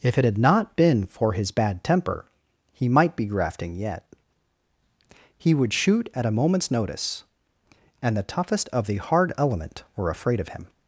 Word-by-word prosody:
If 125 -3 +1
it 135 - +5
had 110 -4 +2
not 205 - +4
been 165 - +4
for 110 +3 -1
his 105 -3 -2
bad 105 -4 -1
temper, 175 +2 -1 0.4
he 125 - -3
might 155 +7 +4
be 115 - -2
grafting 90 -4 -4
yet. 105 +2 -7 1.3
He 165 - +3
would 130 -8 +1
shoot 215 +4 +2
at 125 -2 -2
a - - 0
moment's 155 +9 +1
notice, 115 -6 -3 0.8
and 115 -3 0
the 100 - -1
toughest 180 - -2
of 120 -4 -2
the 105 -1 -2
hard 165 - +2
element 125 - -3
were - - -2
afraid - - -2
of - - -6
him. - - -15
120 Hz, 175 wpm, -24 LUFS, 105-165 Hz, 1.3 s, it